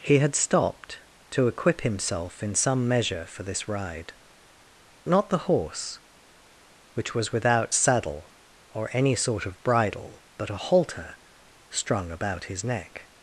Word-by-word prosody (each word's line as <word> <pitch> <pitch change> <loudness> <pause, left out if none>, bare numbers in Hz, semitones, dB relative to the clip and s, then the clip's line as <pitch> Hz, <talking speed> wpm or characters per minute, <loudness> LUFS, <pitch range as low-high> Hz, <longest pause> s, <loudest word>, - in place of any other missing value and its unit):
He 145 -1 +7
had 145 +1 +3
stopped - - +2 0.3
to 130 - +3
equip 170 +8 +1
himself 95 - -3
in 105 -2 -5
some 130 +4 +3
measure 115 -9 +1
for - - -12
this 95 +1 -4
ride, 95 -6 -7 1.0
not - - +4
the - - +3
horse, - - -1 0.9
which - - -5
was 115 -1 -1
without 115 -1 +3
saddle 75 +1 +3 0.4
or 110 0 -5
any 130 +1 +3
sort 110 -2 0
of 95 -1 -11
bridle 115 -5 0 0.2
but 105 0 -6
a 100 - -6
halter 180 - +1 0.6
strung 90 -4 -1
about 90 +2 -5
his 95 +2 -7
neck. 120 -7 -6
110 Hz, 140 wpm, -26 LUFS, 95-125 Hz, 1.0 s, He